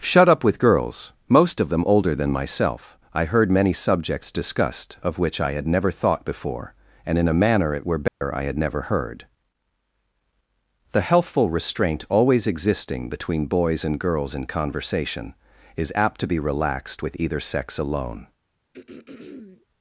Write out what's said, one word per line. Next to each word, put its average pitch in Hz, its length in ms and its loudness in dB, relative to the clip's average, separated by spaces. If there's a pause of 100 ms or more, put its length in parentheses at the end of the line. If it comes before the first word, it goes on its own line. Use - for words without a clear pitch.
Shut 180 240 6
up 165 160 4
with 104 160 4
girls, 76 540 2 (160)
most 160 320 4
of 87 100 0
them 82 140 2
older 98 320 4
than 71 160 0
myself, 69 680 -4 (160)
I 82 120 0
heard 101 260 2
many 95 220 4
subjects 85 580 -2
discussed - 720 -4
of 87 160 -2
which 82 220 0
I 71 100 0
had 73 160 -4
never 90 240 2
thought - 320 0
before, 67 500 -8 (320)
and 82 140 0
in 85 80 2
a 80 60 2
manner 90 420 2
it 71 100 -8
were 82 140 -2
better 71 340 -6
I 69 100 -4
had 69 140 -4
never 73 260 -2
heard. 64 420 -6 (1700)
The 104 80 4
healthful 151 480 2
restraint 80 600 -2
always 120 380 4
existing 78 640 -2
between 78 380 -2
boys 82 360 0
and 76 160 -2
girls 73 360 -2
in 67 100 -6
conversation 73 880 -4 (420)
is 80 220 -4
apt 107 240 0
to - 80 -4
be 85 100 0
relaxed 71 640 -4
with 76 180 -6
either 80 200 -2
sex - 400 -4
alone. 71 480 -4 (1500)